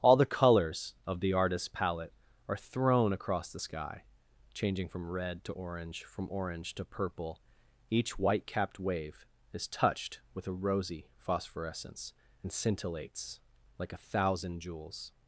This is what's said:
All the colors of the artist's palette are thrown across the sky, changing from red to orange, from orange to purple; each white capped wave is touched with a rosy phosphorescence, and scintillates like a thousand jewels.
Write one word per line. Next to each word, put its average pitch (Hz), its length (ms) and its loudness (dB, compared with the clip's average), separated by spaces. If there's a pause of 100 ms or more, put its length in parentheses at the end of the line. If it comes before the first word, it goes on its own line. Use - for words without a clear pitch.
All 127 120 12
the 131 100 6
colors 107 680 6 (100)
of 92 140 -2
the 95 140 2
artist's 92 340 2
palette 85 440 -2 (380)
are 101 80 -2
thrown 127 560 2
across 92 380 -2
the 92 80 -10
sky, 76 460 -8 (500)
changing 95 340 0
from 87 220 -6
red 90 340 -4
to - 80 -6
orange, 87 540 -8
from - 260 -8
orange 90 460 -4
to 85 100 -6
purple; 85 540 -6 (540)
each 117 260 0
white 98 260 2
capped - 360 -2
wave 85 440 -4 (280)
is - 160 -8
touched - 520 0 (140)
with 95 140 -8
a 95 40 -4
rosy 92 540 -2 (100)
phosphorescence, - 960 -6 (300)
and 95 80 -6
scintillates - 880 -4 (400)
like 92 140 -8
a 92 40 -12
thousand 95 600 0
jewels. 82 540 -12 (160)